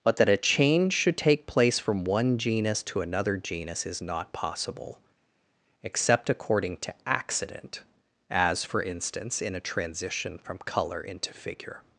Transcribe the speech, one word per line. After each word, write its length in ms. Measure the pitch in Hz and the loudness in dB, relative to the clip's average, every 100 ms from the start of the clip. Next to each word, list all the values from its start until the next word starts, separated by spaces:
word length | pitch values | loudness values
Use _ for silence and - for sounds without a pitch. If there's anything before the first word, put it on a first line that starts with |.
But 140 | 113 113 | 2 6
that 120 | 202 | 6
a 80 | 101 | 6
change 560 | - - 143 160 185 | 4 4 6 6 4
should 260 | - 180 170 | 4 2 4
take 280 | 156 147 - | 4 4 2
place 320 | - 120 - | 4 4 4
from 280 | - 98 90 | 0 0 2
one 320 | 104 123 123 | 2 4 2
genus 440 | 117 110 107 107 | 2 0 0 -2
to 180 | - 98 | -4 -4
another 340 | 87 92 101 98 | -2 0 0 -2
genus 500 | - 85 82 82 - | -4 -6 -6 -6 -6
is 160 | 90 | -6
not 320 | 87 82 80 | -4 -4 -6
possible, 680 | - 82 - - - 58 - _ _ _ _ _ _ _ _ | -6 -4 -4 -8 -8 -12 -14 _ _ _ _ _ _ _ _
except 460 | 113 - - 120 - | -6 0 4 4 2
according 480 | 123 - 107 95 90 | -4 0 0 0 -6
to 160 | - - - | -8 -8 -2
accident; 760 | 131 - - - - - - _ _ _ _ _ | -2 -2 -6 -6 -10 -14 -16 _ _ _ _ _
as, 360 | 92 90 87 | 2 2 2
for 200 | - 110 | -2 -4
instance, 600 | 95 87 - - 113 - | -4 -6 -6 -6 -6 -6
in 120 | 104 | -4
a 60 | 92 | -6
transition 800 | - - 85 80 92 - - 85 | -4 -4 -4 -6 -6 -6 -6 -10
from 180 | - 92 | -12 -10
colour 460 | - - 85 87 | -2 -2 -2 -6
into 320 | - 92 - | -8 -8 -8
figure. 480 | - - 90 - - _ | -8 -12 -10 -12 -14 _